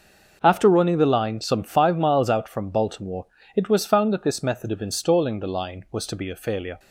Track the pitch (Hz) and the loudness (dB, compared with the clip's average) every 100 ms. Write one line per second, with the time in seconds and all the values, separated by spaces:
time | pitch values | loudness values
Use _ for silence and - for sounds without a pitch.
0 | _ _ _ _ 165 180 214 175 175 170 | _ _ _ _ 2 6 6 6 4 2
1 | 143 123 110 110 - 117 92 147 160 165 | 2 2 0 -4 -2 -2 0 2 2 2
2 | 156 143 120 110 - - 98 104 107 - | 2 2 2 0 -2 -10 -4 -2 -2 -6
3 | 95 92 - _ - - 185 208 - 208 | -10 -10 -12 _ -6 -4 0 -2 2 2
4 | 214 196 147 - 131 120 117 101 101 - | 2 0 -2 -2 -4 -6 -6 -6 -6 -4
5 | - 170 143 107 98 92 92 92 - 110 | 0 2 0 -6 -6 -6 -8 -12 -10 -10
6 | - 101 95 87 - 101 90 87 _ | -8 -8 -8 -8 -6 -6 -8 -12 _